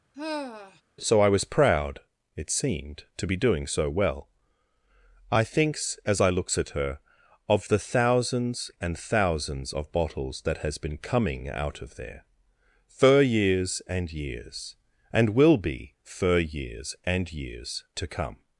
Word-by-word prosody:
So 105 - +4
I 105 - +7
was 100 -2 +3
proud 70 -2 +2 0.3
it - - -10
seemed 75 0 -2
to - - -4
be 95 - -1
doing 80 -5 +1
so - - -1
well. - - -1 1.0
I 110 - +5
thinks 155 +5 0
as 105 -2 +2
I 95 - +6
looks 90 0 -1
at - - -1
her 70 0 -4 0.5
of 105 -1 +3
the 105 - +3
thousands 120 0 +1
and 85 -1 -4
thousands 80 - -1
of 75 0 -7
bottles 75 -6 -3
that - - -2
has 75 0 -5
been 75 0 -8
coming 75 - -2
out 75 +1 -6
of - - -15
there - - -14 0.6
fur 135 +1 +7
years 95 -7 +2
and 90 -2 -4
years, 70 -6 -9 0.4
and 115 -1 +4
will 145 +8 +7
be 75 - -7
fur 90 -2 +1
years 75 -6 -6
and 90 -1 -1
years 70 -7 -8
to - - -5
come. - - -7
90 Hz, 145 wpm, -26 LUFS, 75-110 Hz, 1.0 s, I